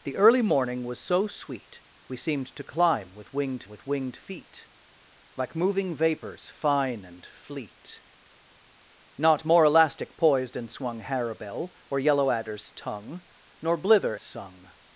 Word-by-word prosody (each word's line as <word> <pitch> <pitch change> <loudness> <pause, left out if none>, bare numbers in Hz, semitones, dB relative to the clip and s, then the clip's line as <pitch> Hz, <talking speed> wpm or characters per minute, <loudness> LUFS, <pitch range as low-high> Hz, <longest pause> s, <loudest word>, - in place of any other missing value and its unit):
The 140 - -6
early 225 +5 +7
morning 125 - 0
was 125 0 -3
so 185 +3 +3
sweet, 205 - -2 0.2
We 130 - -8
seemed 140 -2 +2
to 140 - -8
climb 150 - +1
with 105 +6 -17
winged 135 -3 -3
with 105 +6 -18
winged 135 -3 -3
feet, 190 -2 -13 0.7
Like 130 +5 -5
moving 190 0 0
vapors 160 0 -2
fine 135 -8 -1
and 90 -1 -17
fleet, - - -12 1.1
Not 160 0 +4
more 165 +1 +6
elastic 155 0 +4
poised 135 -6 +2
and 115 -2 -6
swung 120 -1 -2
Harebell 120 - -5 0.2
or 140 - -1
yellow 140 -1 +3
adder's 110 -2 -3
tongue, 130 - -9 0.4
Nor 165 +1 +1
blither 195 - +4
sung. 95 -1 -6
140 Hz, 140 wpm, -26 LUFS, 120-165 Hz, 1.1 s, early